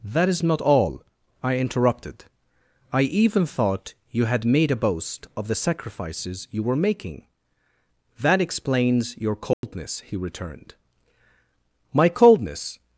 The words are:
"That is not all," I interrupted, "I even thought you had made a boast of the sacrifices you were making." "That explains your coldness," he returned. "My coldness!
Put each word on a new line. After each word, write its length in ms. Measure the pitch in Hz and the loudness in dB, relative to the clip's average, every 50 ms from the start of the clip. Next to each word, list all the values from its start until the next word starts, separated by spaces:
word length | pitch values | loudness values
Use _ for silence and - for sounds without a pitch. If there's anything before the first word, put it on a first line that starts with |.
| - | -12
"That 260 | 101 110 156 180 185 | -4 0 0 2 2
is 120 | 180 165 | 0 0
not 200 | 165 165 160 151 | 0 0 0 0
all," 420 | - 143 143 131 101 80 65 - _ _ _ _ _ _ _ _ - | 2 4 4 4 4 0 -4 -10 _ _ _ _ _ _ _ _ -4
I 140 | 127 131 | -4 -2
interrupted, 680 | 127 131 - - 131 120 123 117 - - - - - - _ _ _ _ _ _ _ _ _ _ _ _ _ | -2 -2 -2 0 2 2 2 2 0 -10 -16 -16 -16 -20 _ _ _ _ _ _ _ _ _ _ _ _ _
"I 120 | - 131 139 | 0 0 0
even 420 | 131 - 202 220 220 - 208 175 | 2 2 2 2 4 4 2 0
thought 480 | 147 - - 117 98 98 98 _ - - _ _ _ | 0 0 0 0 0 0 -4 _ -16 -20 _ _ _
you 140 | - 117 120 | -2 -2 0
had 200 | 110 123 117 110 | 0 0 0 2
made 260 | 117 127 151 160 139 | 2 2 2 2 2
a 60 | 135 | 0
boast 500 | 110 117 107 87 80 - - - - - - _ | 0 0 0 0 -2 -6 -10 -12 -14 -16 -12 _
of 120 | - 107 | -8 -4
the 80 | 104 110 | -4 -4
sacrifices 920 | - - 170 160 - - 113 - - 95 80 80 - - 90 92 90 - _ | -2 -2 -4 -4 -4 -8 -14 -10 -8 -8 -8 -8 -8 -8 -8 -10 -10 -12 _
you 120 | - 110 107 | -6 -4 -2
were 140 | 117 127 | 0 0
making." 480 | 143 180 214 208 - - 90 73 65 _ _ _ _ _ _ _ _ _ _ _ _ _ _ _ _ _ _ _ - | 0 0 -2 -2 -4 -8 -12 -12 -12 _ _ _ _ _ _ _ _ _ _ _ _ _ _ _ _ _ _ _ -2
"That 220 | 120 147 185 190 | 0 2 2 2
explains 760 | 185 - - - _ 139 131 127 123 123 123 123 113 - - | 0 -4 -4 -8 _ -2 0 2 2 2 2 2 0 -2 -8
your 180 | - 107 110 107 | -4 -4 -4 -4
coldness," 640 | - - - 127 _ - - - 92 - - - - | -4 -2 -4 -4 _ -4 -10 -10 -10 -10 -10 -12 -14
he 160 | - - - | -10 -8 -8
returned. 580 | 95 90 87 - - 95 82 71 69 - - - _ _ _ _ _ _ _ _ _ _ _ _ _ _ _ _ _ _ _ _ _ _ _ - | -6 -6 -8 -8 -10 -12 -12 -12 -16 -20 -20 -20 _ _ _ _ _ _ _ _ _ _ _ _ _ _ _ _ _ _ _ _ _ _ _ 2
"My 160 | 139 160 175 | 2 2 2
coldness! 720 | 170 - 240 240 226 165 113 78 73 - - - - _ _ _ _ | 4 6 8 8 8 8 4 -6 -8 -10 -12 -14 -16 _ _ _ _